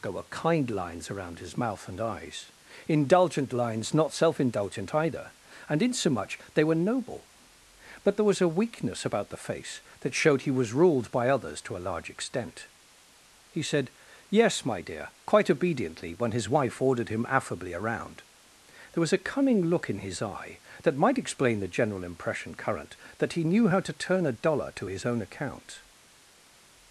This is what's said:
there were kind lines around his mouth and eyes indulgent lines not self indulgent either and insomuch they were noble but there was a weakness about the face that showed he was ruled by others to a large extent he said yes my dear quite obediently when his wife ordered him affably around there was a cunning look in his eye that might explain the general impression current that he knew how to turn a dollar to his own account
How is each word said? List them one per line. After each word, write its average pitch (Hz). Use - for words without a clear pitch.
there 110
were 90
kind 165
lines 85
around 90
his 90
mouth 110
and 92
eyes -
indulgent 151
lines 117
not 151
self 165
indulgent 107
either 151
and 156
insomuch 160
they 160
were 160
noble 214
but 196
there 214
was 196
a 185
weakness 170
about 104
the -
face -
that 135
showed 143
he 143
was 127
ruled 139
by 123
others 98
to -
a 90
large 85
extent -
he 165
said 143
yes 202
my 104
dear 78
quite 214
obediently 117
when 113
his 110
wife 131
ordered 131
him 110
affably 92
around 98
there 170
was 165
a 185
cunning 254
look 170
in 101
his 95
eye 98
that 160
might 220
explain 127
the 98
general 98
impression 87
current 85
that -
he 170
knew 196
how 185
to -
turn 185
a 131
dollar 139
to -
his 95
own 120
account -